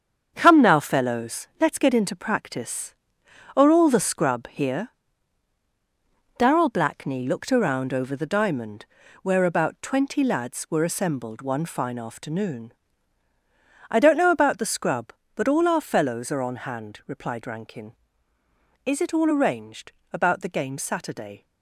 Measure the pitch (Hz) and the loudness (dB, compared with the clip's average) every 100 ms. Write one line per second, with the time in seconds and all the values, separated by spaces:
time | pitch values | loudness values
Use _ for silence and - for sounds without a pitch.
0 | _ _ _ - 339 320 220 151 - 143 | _ _ _ 4 8 8 8 6 4 0
1 | 123 120 117 - - _ 311 - 277 247 | 0 -2 -6 -12 -14 _ -2 2 2 2
2 | 196 196 - 196 - - - - - _ | 0 -6 -4 -4 -4 -12 -10 -10 -12 _
3 | _ _ _ - - - 285 330 330 214 | _ _ _ -20 -4 4 6 6 6 4
4 | - - 147 123 - - 139 135 214 _ | 0 -2 -2 -2 -8 -4 -4 -4 -8 _
5 | _ _ _ _ _ _ _ _ _ _ | _ _ _ _ _ _ _ _ _ _
6 | _ _ _ - 247 320 311 185 147 - | _ _ _ 0 4 4 2 0 -2 -2
7 | 151 131 127 - - 254 180 131 131 131 | -6 -4 -2 -4 0 0 2 -2 -2 -4
8 | 127 139 156 202 214 135 110 104 - _ | -4 -6 -2 0 0 -2 -6 -14 -20 _
9 | - - 185 185 180 170 160 - - 269 | -20 -10 -2 2 2 2 -2 -4 -4 -2
10 | 277 - 262 156 123 - - 160 170 - | 0 0 0 -2 -4 -10 -4 -2 -2 -2
11 | 185 135 117 110 135 135 165 - 123 120 | -2 -2 -8 -10 -4 -4 -4 -4 -4 -6
12 | 113 - - 170 208 123 113 _ _ _ | -10 -12 -8 -6 -6 -8 -14 _ _ _
13 | _ _ _ _ _ _ _ _ - 226 | _ _ _ _ _ _ _ _ -2 4
14 | 294 294 359 330 285 - 220 - 185 127 | 6 6 2 4 2 0 -6 -2 -2 -2
15 | 110 _ _ - 214 302 349 330 - 202 | -6 _ _ -4 0 2 2 0 0 0
16 | 143 117 123 143 127 123 139 117 107 107 | 0 -4 -6 -4 -4 -6 -8 -10 -12 -16
17 | - - 139 120 127 113 110 - 107 _ | -14 -10 -8 -8 -8 -12 -12 -16 -16 _
18 | _ _ _ _ _ _ _ _ - 285 | _ _ _ _ _ _ _ _ -6 -4
19 | 349 320 320 294 240 117 110 113 - _ | -2 0 2 2 0 0 -12 -18 -20 _
20 | _ 170 202 - 190 180 135 139 - 190 | _ -2 0 0 -4 -6 -6 -8 -6 -6
21 | - 127 104 104 _ _ | -8 -12 -12 -16 _ _